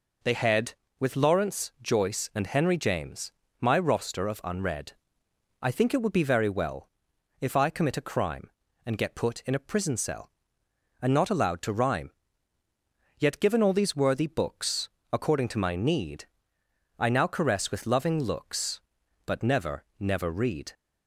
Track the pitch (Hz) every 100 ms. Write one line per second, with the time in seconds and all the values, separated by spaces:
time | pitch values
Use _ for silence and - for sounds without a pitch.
0 | _ _ 123 117 117 110 117 - _ _
1 | 131 139 143 180 202 - - _ 120 113
2 | 95 - - 107 95 139 175 180 110 87
3 | 71 - - _ _ _ 120 156 170 107
4 | - - 101 107 - 90 95 76 73 _
5 | _ _ _ _ _ _ 131 - 240 277
6 | 220 180 139 120 107 95 78 67 - _
7 | _ _ _ _ 131 139 143 - 156 147
8 | - 131 92 67 - _ _ _ - 107
9 | 107 - 117 - - 135 - 208 185 117
10 | - 62 - _ _ _ _ _ _ _
11 | 127 139 180 185 95 87 - 104 127 98
12 | 69 _ _ _ _ _ _ _ _ _
13 | _ _ 147 - 202 233 208 190 202 143
14 | 135 135 156 - 98 _ - - - _
15 | _ 117 - 147 120 110 90 87 120 165
16 | 80 73 - _ _ _ _ _ _ -
17 | 117 127 170 - 147 98 - 101 113 123
18 | 165 160 117 85 - - - - _ _
19 | _ _ - 92 113 135 82 71 _ _
20 | 101 92 87 85 123 78 67 - _ _